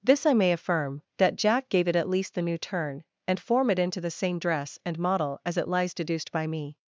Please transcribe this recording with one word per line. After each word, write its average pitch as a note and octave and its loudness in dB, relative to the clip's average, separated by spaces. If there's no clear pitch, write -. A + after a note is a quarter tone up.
This C4+ 4
I D4+ 6
may G3 4
affirm, D3+ -2
that F#3 4
Jack A#3 0
gave F3+ 2
it E3+ 0
at F3 0
least F#3 -2
the F3+ -2
new E3+ 0
turn, D#3 -6
and F#3 0
form B3+ 2
it F#3 2
into F3+ 0
the E3+ -2
same F3+ -2
dress D#3 -4
and E3 -4
model E3+ -2
as F3 -2
it - -2
lies F3+ -2
deduced D#3+ -4
by D#3+ -2
me. D3+ -6